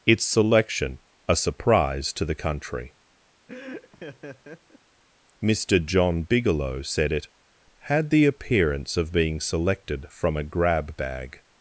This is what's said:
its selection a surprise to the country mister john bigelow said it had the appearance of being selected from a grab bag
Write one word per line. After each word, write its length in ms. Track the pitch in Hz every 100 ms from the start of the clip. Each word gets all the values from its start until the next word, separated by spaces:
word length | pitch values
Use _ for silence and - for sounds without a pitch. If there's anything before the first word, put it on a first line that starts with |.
its 220 | - 113
selection 720 | - 113 110 113 110 - 67 65 _ _ -
a 80 |
surprise 760 | 85 - - - 107 71 69 71
to 120 | -
the 140 | 78 78
country 560 | 80 71 - 62 60 _ _ _ _ _ _ 254 269 269 - - 160 127 147 131 143 170 _ _ _ _ _ _ _ _
mister 380 | 107 110 - 95
john 440 | 78 92 90 85
bigelow 580 | 80 120 117 78 69 65
said 300 | 69 - 76
it 160 | 76 - _ _ _ _ _ -
had 220 | 147 151
the 160 | 156
appearance 720 | 147 139 - 117 80 71 67 -
of 140 | 80
being 280 | 85 80 78
selected 680 | - 82 87 95 - 73 69
from 260 | - 85
a 80 | 76
grab 540 | 76 85 87 82 76 76
bag 460 | 67 65 64 - _ _